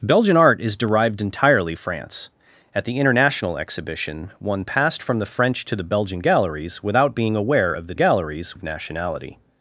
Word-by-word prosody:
Belgian 205 -4 +5
art 165 0 +7
is 110 -2 -3
derived 110 0 +1
entirely 100 - +3
France. 80 - -7 0.5
At - - -1
the 120 +3 -5
International 135 0 +3
Exhibition 80 +5 -6
one 100 -2 -4
passed 155 - +1
from 125 -3 -2
the 105 - -2
French 125 +4 0
to 120 - -4
the 95 - -6
Belgian 95 0 -2
galleries 85 -1 0
without 105 +7 +2
being 110 -2 -1
aware 105 - +2
of 85 - -6
the 90 - -10
galleries 80 0 0
of - - -20
nationality. - - -7
105 Hz, 170 wpm, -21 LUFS, 90-125 Hz, 0.5 s, art